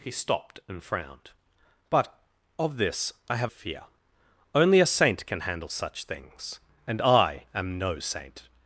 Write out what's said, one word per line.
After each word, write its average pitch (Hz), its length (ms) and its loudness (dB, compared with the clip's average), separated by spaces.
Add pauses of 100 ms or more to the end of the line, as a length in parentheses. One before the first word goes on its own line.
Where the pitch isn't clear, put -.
He 120 100 -10
stopped - 560 -2
and 90 160 -10
frowned. 73 480 -8 (580)
"But, - 280 0 (400)
of 156 200 -2
this, 98 360 -2 (160)
I 120 60 -2
have 117 160 -2
fear. - 320 -12 (720)
Only 185 240 6
a 180 80 8
saint 123 400 2
can 90 140 -6
handle 85 280 -8
such - 360 -8
things, - 560 -14 (260)
and 113 160 -4
I 110 500 4
am 92 240 -4
no 92 220 -2
saint." - 500 -10 (160)